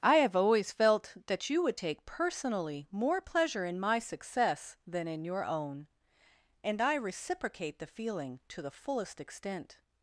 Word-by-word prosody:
I - - +9
have 270 -10 +7
always 205 +2 +6
felt 215 -1 +5
that 185 -2 -1
you 320 +5 +3
would - - +1
take 160 -6 -4
personally 210 - -2
more 260 - +1
pleasure 325 - +1
in 175 +1 -4
my 220 +3 +4
success 230 - -1
than 175 -1 -3
in 160 0 -6
your 185 +3 -2
own, 150 -1 -4 0.7
and 210 +1 -1
I 280 +5 +5
reciprocate 205 - -4
the 160 0 -11
feeling 175 - -5
to 175 - -10
the 140 -3 -7
fullest 225 - -5
extent." 180 +3 -9
195 Hz, 160 wpm, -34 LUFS, 160-240 Hz, 0.7 s, I